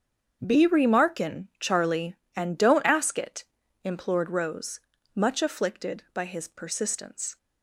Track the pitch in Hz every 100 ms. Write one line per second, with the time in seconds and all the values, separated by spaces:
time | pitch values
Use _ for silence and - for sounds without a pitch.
0 | _ _ _ _ 185 262 339 330 254 220
1 | 330 330 170 - 190 _ - 180 165 165
2 | 170 - _ - 175 165 214 302 - 311
3 | - - - - - _ _ _ 190 180
4 | - 180 165 175 160 - - - _ _
5 | _ - 214 - 302 - 190 - - -
6 | _ - 180 180 - - 165 - 208 -
7 | - - - - _ _